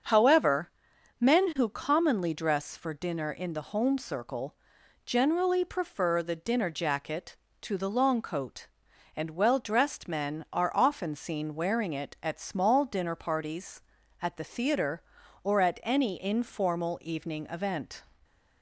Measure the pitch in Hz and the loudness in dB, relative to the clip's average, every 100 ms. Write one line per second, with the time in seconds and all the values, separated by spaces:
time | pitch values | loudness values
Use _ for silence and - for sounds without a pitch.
0 | - 220 240 311 185 139 175 _ _ _ | 4 6 8 6 6 2 -2 _ _ _
1 | _ _ 240 330 381 302 226 - - 302 | _ _ 6 6 4 2 0 -2 0 2
2 | 339 220 170 151 160 147 - - 165 147 | 4 2 0 0 0 0 -2 -10 -8 -6
3 | 180 165 151 - 180 156 - 208 254 277 | -4 -2 -4 -4 -6 -6 -4 0 0 0
4 | - 135 120 123 135 _ _ _ _ _ | -2 -6 -4 -6 -6 _ _ _ _ _
5 | - 240 277 339 370 359 359 - 349 - | -2 2 2 2 2 2 0 -4 -6 0
6 | 180 170 170 165 - 240 185 156 160 143 | 2 2 0 -4 -2 0 -2 -2 0 -2
7 | - 156 - - _ _ - 190 196 226 | -2 -8 -8 -20 _ _ -6 -4 -2 2
8 | 262 240 - 156 135 - - _ _ _ | 2 2 -2 -4 -4 -12 -20 _ _ _
9 | - - 160 156 214 262 - 220 262 - | -12 -8 -6 2 2 2 2 0 0 -4
10 | - 160 143 151 - 180 180 - 262 - | -6 -4 -2 -6 -4 -2 0 2 2 2
11 | 165 147 - 151 151 151 175 233 202 139 | -6 -6 -6 -4 -4 -4 -2 0 -2 -4
12 | 143 - 160 151 - 190 196 262 285 196 | -6 -6 -8 -8 -8 0 2 2 2 -2
13 | 175 165 - 156 156 160 - - _ _ | -2 -4 -4 -4 -2 -8 -10 -20 _ _
14 | _ _ 175 - 160 - 254 269 143 165 | _ _ -6 -6 -10 -4 0 0 0 -4
15 | _ - - - 202 202 180 175 - 277 | _ -20 -20 -8 0 2 2 0 0 2
16 | 247 180 190 220 240 - 185 170 170 175 | 0 -2 -2 -2 -2 -2 0 0 -4 -4
17 | 160 160 170 156 151 170 196 170 156 - | -6 -6 -4 -8 -8 -6 -4 -4 -6 -14
18 | - _ _ _ _ _ | -20 _ _ _ _ _